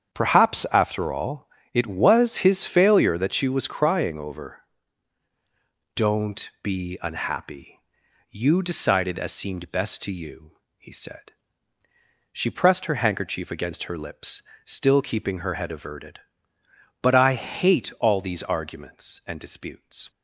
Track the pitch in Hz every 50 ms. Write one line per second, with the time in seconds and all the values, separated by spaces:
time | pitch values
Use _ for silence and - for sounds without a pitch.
0 | _ _ _ - 117 - - 180 226 - - - - - - 104 87 - - -
1 | 87 78 69 69 78 117 147 139 _ _ _ _ _ _ _ 120 117 104 95 90
2 | 107 170 220 233 240 233 - - - 190 196 - - - - 175 185 208 214 190
3 | 131 95 85 85 92 98 - - 139 131 131 135 - - - - 147 156 190 185
4 | 131 87 78 76 73 76 69 76 73 67 - - _ _ _ _ _ _ _ _
5 | _ _ _ _ _ _ _ _ _ _ _ _ _ _ _ _ _ _ _ -
6 | 110 107 107 107 107 104 98 - - - _ _ - 104 98 92 90 90 90 -
7 | - 82 80 73 - - 76 65 - - 76 69 - - _ _ _ _ _ _
8 | _ _ _ _ _ _ - 101 113 139 165 185 180 175 170 - - - 98 92
9 | 90 92 87 82 90 87 - - - 98 92 90 87 - - 90 101 - - -
10 | - 104 95 90 80 76 67 69 78 78 _ _ _ _ _ _ _ - - -
11 | - - - - _ - _ _ _ _ _ _ _ _ _ _ _ _ _ _
12 | _ _ _ _ _ _ _ - - 120 - - - 180 185 - - - 151 113
13 | 123 107 101 - 95 - - - 87 - - 80 90 87 80 - - - 87 80
14 | 78 80 - _ - - - - _ _ - _ _ - - - - 135 135 143
15 | 135 - - 107 - - 92 90 85 95 82 85 90 82 82 73 - 73 76 73
16 | - - - - _ _ _ _ _ _ _ _ _ _ _ _ _ _ _ _
17 | - 127 123 127 131 135 135 120 - - - - - 185 196 127 - - - _
18 | - 113 104 98 90 95 90 85 - - 90 80 80 76 - 73 71 - _ _
19 | - - - - _ - 82 78 - - - - - 80 71 _ _ _ - -
20 | - - _ _